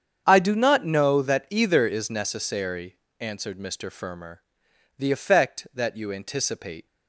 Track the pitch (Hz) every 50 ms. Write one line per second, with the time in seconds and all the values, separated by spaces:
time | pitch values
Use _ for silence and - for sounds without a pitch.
0 | _ _ _ _ _ - 190 196 180 202 208 214 240 277 294 254 - 165 160 151
1 | 143 139 143 143 135 131 139 135 - _ 202 220 233 196 175 143 120 104 95 110
2 | 104 - 113 107 101 - - 107 - - 117 101 98 92 90 87 87 92 _ _
3 | _ _ _ _ 120 110 104 98 - 110 95 92 98 95 - _ - 95 - -
4 | - 92 90 87 85 82 85 _ _ _ _ _ _ _ _ _ _ _ _ -
5 | 135 139 139 - - - 196 170 139 - _ - - - _ 123 120 113 - 107
6 | 107 101 98 98 95 - - 139 - - 113 - - 98 82 80 _ _ _ _
7 | _